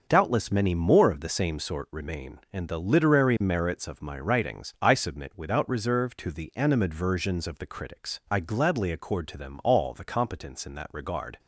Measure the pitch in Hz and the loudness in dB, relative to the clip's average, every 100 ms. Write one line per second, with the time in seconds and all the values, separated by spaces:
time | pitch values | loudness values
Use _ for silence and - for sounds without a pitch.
0 | _ 170 202 120 - 101 98 85 85 175 | _ 4 4 0 2 2 2 2 6 8
1 | 151 76 78 - 87 76 - 76 69 78 | 8 2 -4 -2 -2 -2 -4 -6 -6 -8
2 | 76 78 67 - _ 95 87 82 90 156 | -8 -8 -10 -16 _ -8 -6 -4 2 4
3 | 156 147 131 117 98 87 85 - - 71 | 6 6 6 4 2 2 0 -2 -8 -10
4 | 73 69 76 120 76 50 - _ 104 131 | -10 -6 0 0 0 -8 -14 _ 2 2
5 | - 71 71 92 80 117 - 123 113 123 | 0 -6 -10 -10 -2 -2 0 -2 0 0
6 | 123 - 90 78 78 - 147 135 92 78 | -2 -6 -8 -6 -10 -2 2 4 2 0
7 | 92 92 98 90 80 76 78 - 78 - | 0 0 0 -2 -4 -8 -12 -10 -12 -12
8 | - - _ 101 80 107 160 143 92 82 | -12 -12 _ -4 -2 0 0 0 -2 -4
9 | - 95 78 71 69 69 - 123 65 60 | -4 -4 -4 -10 -12 -4 2 4 2 -8
10 | - 120 120 78 71 65 - 71 76 76 | -6 -4 -2 -6 -10 -12 -12 -10 -10 -10
11 | 78 85 82 80 | -6 -6 -8 -14